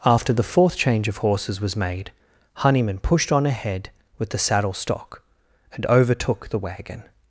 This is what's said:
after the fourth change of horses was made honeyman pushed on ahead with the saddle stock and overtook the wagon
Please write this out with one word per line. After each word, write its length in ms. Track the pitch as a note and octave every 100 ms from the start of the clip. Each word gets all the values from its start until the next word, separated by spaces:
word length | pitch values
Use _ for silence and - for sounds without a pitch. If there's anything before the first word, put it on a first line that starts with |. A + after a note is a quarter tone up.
after 300 | B2+ A#2 -
the 160 | A#2 G#2+
fourth 260 | - F3+
change 320 | - C3+ A2+ G#2+
of 100 | G2
horses 440 | G#2+ G2+ - G2
was 140 | G2+
made 360 | G#2+ F2+ F2+ F#2+ _ _ _ _
honeyman 460 | - C#3+ C3+ A2 F#2+
pushed 320 | - E3 -
on 140 | D3
ahead 460 | C#3+ B2+ G#2+ F#2+ - _ _ _
with 120 | A2
the 100 | G#2+
saddle 340 | - G#2 G2+
stock 480 | F#2 - - - - _ _ _ _ _
and 120 | -
overtook 640 | - B2 B2 A#2+ - A#2 -
the 100 | G#2+
wagon 440 | F2+ F2+ - A#2 - _ _